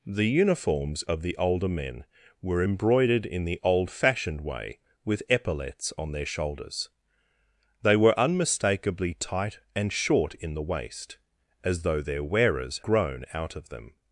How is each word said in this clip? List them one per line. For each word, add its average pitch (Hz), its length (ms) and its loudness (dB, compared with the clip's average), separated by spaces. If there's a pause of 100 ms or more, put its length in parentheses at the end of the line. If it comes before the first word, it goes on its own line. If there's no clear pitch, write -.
The 104 220 2
uniforms 107 760 2
of 82 180 -2
the 87 160 -4
older 92 320 0
men 67 360 -6 (360)
were 90 220 0
embroidered 110 640 4
in 90 180 -4
the 85 200 -2
old 92 280 4
fashioned 87 480 -2
way 62 400 -8 (240)
with 107 260 -2
epaulets 73 680 -2
on 76 160 -6
their 73 120 -4
shoulders; - 640 -8 (960)
they 104 140 6
were 107 200 8
unmistakably 101 1000 0
tight 98 440 -4 (160)
and 101 160 0
short - 440 0
in 80 180 -8
the 76 100 -4
waist, 76 540 -8 (480)
as 87 180 0
though 78 180 2
their 71 220 -4
wearers 76 600 0
grown 78 500 0
out 80 220 -6
of 76 140 -12
them. 57 260 -14 (160)